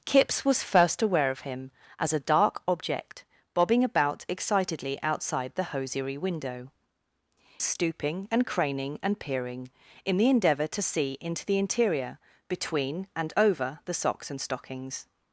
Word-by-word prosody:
Kipps 275 -1 +5
was 275 -2 +3
first 175 -1 +5
aware 170 -11 +3
of 130 - -8
him 130 -1 -8 0.3
as 160 -3 +1
a 155 - +1
dark 155 +8 +3
object 180 - -3 0.3
bobbing 225 +8 +5
about 145 -12 +1
excitedly 180 - -1
outside 130 -4 -2
the 185 - -1
hosiery 135 -2 -4
window. 135 -7 -5 0.9
Stooping 165 +3 -1
and 240 +2 +3
craning 140 0 -2
and 205 +2 0
peering 125 -3 -5 0.3
in 190 -1 +1
the 225 +5 +5
endeavour 165 - +4
to 205 - -4
see 140 -7 0
into 170 0 -5
the 200 -1 +2
interior 195 - +1 0.3
between 165 0 -2
and 160 -1 -3
over 155 -10 +3
the 175 - -4
socks - - -2
and 140 -1 -7
stockings. 130 0 -6
155 Hz, 145 wpm, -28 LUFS, 135-190 Hz, 0.9 s, Kipps